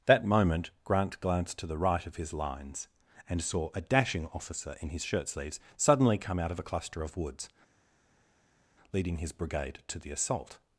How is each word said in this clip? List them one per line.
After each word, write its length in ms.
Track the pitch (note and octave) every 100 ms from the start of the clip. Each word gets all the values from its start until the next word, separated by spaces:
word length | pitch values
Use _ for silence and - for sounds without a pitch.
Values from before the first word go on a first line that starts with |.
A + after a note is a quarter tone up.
| -
That 180 | B2+
moment 460 | G#2 G#2+ F#2 E2 E2+ _
Grant 360 | - F#2+ G2 -
glanced 400 | F#2 F2+ E2+ -
to 80 | E2
the 100 | D#2
right 300 | F#2 F2 -
of 80 |
his 180 | - D#2
lines 540 | D#2+ D2 C2+ C#2 D2+ - _ _ - -
and 140 | F2
saw 260 | - F2+ D#2+
a 80 | -
dashing 440 | D#2+ C3 B2 F2 D#2
officer 420 | - - E2 - C#2+
in 80 | D#2
his 140 | D2+
shirt 260 | - G2 C#2+
sleeves 320 | D#2 C#2+ - - -
suddenly 420 | - C#3 B2+ G#2
come 220 | - F2+
out 120 | E2
of 80 | F2
a 40 |
cluster 400 | - E2+ - E2+
of 160 | D#2 F#2
woods, 320 | D#2 C#2 - _ _ _ _ _ _ _ _ _ _ _ _ _ _
leading 240 | G2 F2+ E2
his 140 | E2
brigade 480 | - E2 D#2 C2+ - -
to 100 | E2+
the 140 | D2
assault. 480 | D2 - A2+ - - _